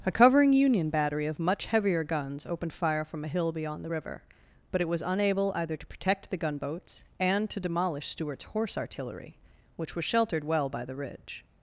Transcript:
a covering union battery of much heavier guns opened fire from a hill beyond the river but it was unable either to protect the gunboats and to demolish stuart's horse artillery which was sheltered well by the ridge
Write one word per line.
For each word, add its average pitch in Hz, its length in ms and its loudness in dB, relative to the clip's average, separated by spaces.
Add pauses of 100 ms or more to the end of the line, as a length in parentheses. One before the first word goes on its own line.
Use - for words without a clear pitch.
a 190 80 0
covering 269 400 8
union 262 380 4
battery 147 380 0
of 156 120 -4
much 170 280 0
heavier 202 360 2
guns 143 440 -4
opened 165 260 -4
fire 156 320 0
from 151 180 -8
a 156 40 -6
hill 165 240 0
beyond 160 340 -6
the 165 40 -6
river - 340 -6 (480)
but 180 100 0
it 170 60 2
was 165 180 0
unable 196 520 2
either 165 180 -2
to - 120 -12
protect - 440 -2
the - 60 -2
gunboats 147 680 -6 (160)
and 196 300 0
to - 100 -6
demolish 170 480 -2
stuart's 147 380 -6
horse 220 320 -4
artillery 120 580 -8 (400)
which - 220 -6
was 165 80 -2
sheltered 220 400 0
well 151 240 0
by 127 160 -6
the 131 100 -8
ridge - 480 -10 (200)